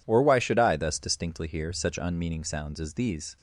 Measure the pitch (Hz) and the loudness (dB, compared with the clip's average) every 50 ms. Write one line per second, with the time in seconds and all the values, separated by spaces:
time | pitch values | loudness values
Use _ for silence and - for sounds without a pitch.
0 | _ - 110 120 139 147 135 123 - - 117 107 117 107 80 76 80 78 - - | _ 4 4 6 6 6 6 4 4 2 4 4 6 4 4 2 0 -2 -2 -4
1 | - - - - 87 85 82 - 82 78 - 80 78 82 87 - - 98 - - | -4 -6 -4 -4 -4 -6 -4 -6 -8 -6 -4 -6 -6 -4 -6 -2 -4 -2 -2 -2
2 | - 87 87 85 85 82 82 80 78 - - 76 76 76 76 82 80 73 - - | -4 -4 -2 -2 -2 -4 -4 -4 -6 -6 -6 -6 -6 -8 -6 -6 -8 -8 -4 -4
3 | 123 117 87 76 - - - _ | -4 -2 -4 -6 -8 -14 -16 _